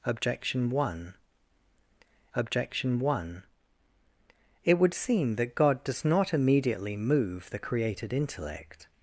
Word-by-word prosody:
Objection 120 +1 -1
one 95 - -2 1.2
objection 125 -1 -1
one: 95 - -2 1.2
It 175 +1 +5
would 180 0 +5
seem 170 - 0
that 120 0 -2
God 140 -3 +4
does 135 +2 -5
not 180 +3 +3
immediately 130 -8 +2
move 105 -6 0
the 105 - -7
created 115 -2 -3
intellect. 90 - -6
125 Hz, 105 wpm, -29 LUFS, 105-145 Hz, 1.2 s, It